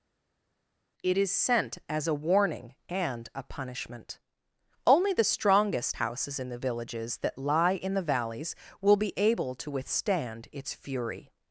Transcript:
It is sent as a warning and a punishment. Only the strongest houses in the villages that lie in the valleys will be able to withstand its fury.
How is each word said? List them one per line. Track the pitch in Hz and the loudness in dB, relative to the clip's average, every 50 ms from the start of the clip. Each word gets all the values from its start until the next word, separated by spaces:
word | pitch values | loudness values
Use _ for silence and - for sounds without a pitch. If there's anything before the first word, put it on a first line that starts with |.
| _ _ _ _ _ _ _ _ _ _ _ _ _ _ _ _ _ _ _ _ | _ _ _ _ _ _ _ _ _ _ _ _ _ _ _ _ _ _ _ _
It | - 180 185 190 | 0 2 2 2
is | 196 190 | 2 0
sent | - - - - 247 214 143 113 - - _ - | 0 -2 0 2 2 0 0 -2 -8 -14 _ -4
as | 156 156 143 | -4 -2 0
a | 160 151 | 0 -2
warning | 147 151 160 185 202 202 185 135 104 - 120 - _ _ - | -2 2 2 4 4 4 2 -2 -6 -10 -14 -18 _ _ -8
and | 175 196 180 143 123 117 117 - _ | -4 -2 -2 -2 -4 -6 -8 -10 _
a | 135 | -10
punishment. | - _ - - 135 127 123 - - - 123 117 - - - _ _ _ _ _ _ _ _ _ _ _ _ _ _ | -10 _ -8 -8 -6 -6 -6 -8 -10 -10 -12 -14 -12 -16 -16 _ _ _ _ _ _ _ _ _ _ _ _ _ _
Only | - 269 349 370 403 | 6 8 8 6 2
the | 370 - 214 | 2 2 2
strongest | - - - - 208 190 202 214 208 165 120 101 - - | 2 0 0 4 4 6 6 4 2 0 -2 -2 -4 -4
houses | - 123 113 120 - - 143 135 - | -2 -2 -4 -2 -6 -8 -6 -6 -6
in | 127 127 | -6 -6
the | 123 | -6
villages | 120 127 127 117 117 120 120 - 113 113 120 - | -2 -2 -2 -2 -2 -4 -6 -6 -6 -6 -6 -6
that | - - 139 - | -4 -4 -4 -4
lie | - 135 143 147 160 170 180 196 | -2 -2 0 2 4 4 2 2
in | - - 190 196 | 0 -2 -2 -2
the | 196 | 0
valleys | 175 156 135 123 117 113 113 117 165 - - - - - - _ | 0 2 0 0 0 -2 -4 -6 -8 -8 -10 -12 -18 -20 -16 _
will | - 202 208 | 4 4 6
be | 196 214 202 - | 6 4 -2 0
able | - 202 214 233 196 147 127 131 | 2 2 2 2 2 0 -4 -4
to | - - 151 | -6 -6 -4
withstand | 139 135 127 - - - - 214 190 165 131 113 110 117 110 - | -4 -4 -4 -4 -6 -4 0 0 0 0 0 -4 -8 -10 -12 -10
its | - - - - - | -10 -10 -8 -8 -12
fury. | - - 143 135 127 120 113 92 95 135 - _ _ _ _ | -10 -8 -6 -4 -2 -2 -4 -6 -8 -12 -18 _ _ _ _